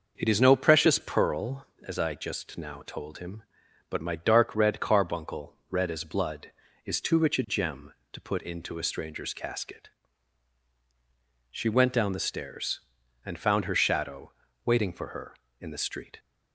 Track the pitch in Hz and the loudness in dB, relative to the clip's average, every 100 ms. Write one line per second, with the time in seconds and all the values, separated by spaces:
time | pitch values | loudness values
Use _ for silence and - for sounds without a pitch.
0 | _ - 107 101 131 135 - 151 165 - | _ -4 0 6 6 8 8 8 6 4
1 | - - 90 76 110 131 - _ - - | 0 2 2 2 -2 -6 -12 _ -8 -2
2 | 82 73 85 78 - - 76 71 - - | -2 -2 -6 -8 -10 -10 -8 -10 -10 -10
3 | 73 78 90 107 - _ _ _ _ 90 | -10 -10 -10 -10 -16 _ _ _ _ -4
4 | 85 82 - 113 117 107 107 98 - 104 | -4 -2 6 6 6 2 2 2 2 2
5 | 90 85 78 80 71 _ _ 90 92 80 | 2 -4 -4 -8 -8 _ _ -2 0 -2
6 | 78 101 85 73 - _ _ _ - - | -2 -2 -2 -4 -14 _ _ _ -8 -6
7 | - 165 160 - 117 - 85 67 71 _ | 0 2 2 0 -2 -2 -2 -4 -14 _
8 | _ - - 95 87 85 - 82 80 - | _ -18 -4 -4 -4 -8 -8 -6 -4 -6
9 | 80 78 71 - 71 - - - - _ | -6 -8 -10 -8 -8 -8 -10 -14 -20 _
10 | _ _ _ _ _ _ _ _ _ _ | _ _ _ _ _ _ _ _ _ _
11 | _ _ _ _ _ - 113 113 127 123 | _ _ _ _ _ -4 2 4 4 4
12 | 101 92 - - 69 - - - _ _ | 0 -2 -4 -6 -10 -8 -8 -8 _ _
13 | _ _ - 90 107 104 101 90 - 82 | _ _ -10 -2 2 2 2 0 2 0
14 | 76 69 69 _ _ _ - 117 101 - | -2 -10 -16 _ _ _ 0 2 0 -4
15 | 73 69 65 - _ _ 82 76 - - | -8 -8 -12 -18 _ _ -10 -8 -8 -8
16 | - - _ _ _ | -12 -20 _ _ _